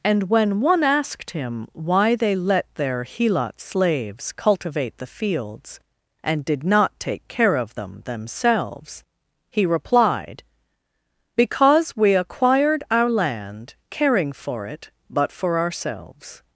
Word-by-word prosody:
And 205 Hz, -1 st, +2 dB
when 215 Hz, -2 st, +3 dB
one 335 Hz, +3 st, +4 dB
asked 285 Hz, +1 st, 0 dB
him 120 Hz, -8 st, -6 dB
why 190 Hz, +8 st, +2 dB
they 220 Hz, -4 st, +1 dB
let 185 Hz, 0 st, +1 dB
their 130 Hz, -5 st, -2 dB
Helot 210 Hz, -, -1 dB
slaves 140 Hz, -, -2 dB
cultivate 170 Hz, -, -1 dB
the 130 Hz, -, -10 dB
fields, 135 Hz, -, -6 dB, 0.4 s
and 155 Hz, -2 st, -2 dB
did 150 Hz, -2 st, -2 dB
not 210 Hz, +4 st, +4 dB
take -, -, -6 dB
care 225 Hz, -5 st, +3 dB
of 120 Hz, -2 st, -4 dB
them 100 Hz, 0 st, -10 dB
themselves, 125 Hz, -, -2 dB, 0.5 s
he 210 Hz, -3 st, +1 dB
replied, 220 Hz, +8 st, +1 dB, 0.9 s
Because 275 Hz, +6 st, +4 dB
we 210 Hz, -3 st, +4 dB
acquired 265 Hz, -, +2 dB
our 235 Hz, +1 st, +3 dB
land 115 Hz, -, -3 dB
caring 240 Hz, -, +1 dB
for 120 Hz, -5 st, -7 dB
it 150 Hz, +9 st, -13 dB, 0.2 s
but 145 Hz, 0 st, 0 dB
for 170 Hz, -3 st, -1 dB
ourselves. 170 Hz, 0 st, -6 dB
185 Hz, 125 wpm, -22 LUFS, 135-230 Hz, 0.9 s, one